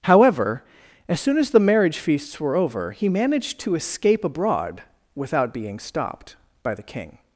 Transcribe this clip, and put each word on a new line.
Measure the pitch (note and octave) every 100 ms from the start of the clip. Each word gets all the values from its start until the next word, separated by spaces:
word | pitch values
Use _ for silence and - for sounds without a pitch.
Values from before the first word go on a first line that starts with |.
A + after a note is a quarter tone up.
However, | - F#3+ B3+ C#3+ G#2 A#2+ _ _ - _ -
as | F3
soon | - D4
as | C#4
the | A3
marriage | G3 G#3+ F3+ D3+
feasts | - C#3+ - -
were | D3
over, | D#3 E3+ A2+ F2
he | G#2 G3+
managed | F#3 B3+ D4 - -
to | -
escape | E3 - - G#3 A3
abroad | F3 C#3+ G#3 G#2+ E2+ F#2 - _ _
without | C#3 C#3 D3+ B2
being | A#2 G#2+ G2+
stopped | - D#3+ A#2 - - - _ _
by | A#2+
the | G#2
King. | - B2 E2 - _